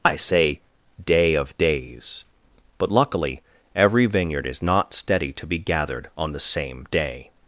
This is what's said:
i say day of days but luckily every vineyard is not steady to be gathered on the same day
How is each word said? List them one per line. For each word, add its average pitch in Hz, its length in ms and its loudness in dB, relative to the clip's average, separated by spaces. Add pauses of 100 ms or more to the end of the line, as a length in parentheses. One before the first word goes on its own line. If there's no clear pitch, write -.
i 80 120 2
say 78 460 2 (420)
day 82 320 4
of 71 220 -2
days 73 680 -4 (520)
but 95 140 -2
luckily 87 500 0 (340)
every 104 300 6
vineyard 82 420 0
is 64 160 -6
not 92 300 2
steady 85 400 -2
to - 140 -10
be 82 120 -4
gathered 73 580 -4
on 78 160 -4
the 73 60 -8
same 69 520 -4
day 71 400 -4 (160)